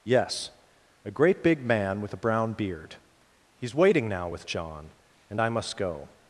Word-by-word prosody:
"Yes; - - +1 0.6
a 105 - -8
great 180 - +4
big 165 -2 +5
man 105 -5 0
with 105 - -8
a - - -12
brown 110 -1 +1
beard. 95 -7 -7 0.6
He's 125 +2 -8
waiting 185 - +6
now 90 -4 -4
with 85 0 -11
John 80 -2 -7 0.4
and 105 +2 -3
I 115 - +4
must 115 -1 -3
go." - - -5
110 Hz, 170 wpm, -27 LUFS, 95-120 Hz, 0.6 s, waiting